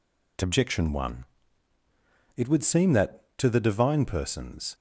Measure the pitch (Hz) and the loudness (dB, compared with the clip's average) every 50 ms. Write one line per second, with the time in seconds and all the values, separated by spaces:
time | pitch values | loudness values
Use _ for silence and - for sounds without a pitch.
0 | _ _ _ _ _ _ _ - 95 90 87 131 123 - - - 82 78 73 71 | _ _ _ _ _ _ _ -4 -4 0 2 0 0 0 0 -2 -2 0 -2 -2
1 | 65 62 60 62 62 _ _ _ _ _ _ _ _ _ _ _ _ _ _ _ | -4 -6 -8 -10 -14 _ _ _ _ _ _ _ _ _ _ _ _ _ _ _
2 | _ _ _ _ _ _ _ - 120 123 156 151 147 - - 165 180 190 143 104 | _ _ _ _ _ _ _ -6 0 0 0 0 0 2 2 2 4 4 4 4
3 | 92 - - - _ _ _ - - 123 110 120 104 113 98 104 120 139 151 151 | 2 2 -4 -20 _ _ _ 0 0 2 2 4 2 2 2 2 2 2 2 0
4 | 123 - 95 80 69 - - - 64 62 - - - - - _ | 0 0 -2 -4 -4 -4 -8 -10 -10 -12 -12 -12 -14 -14 -14 _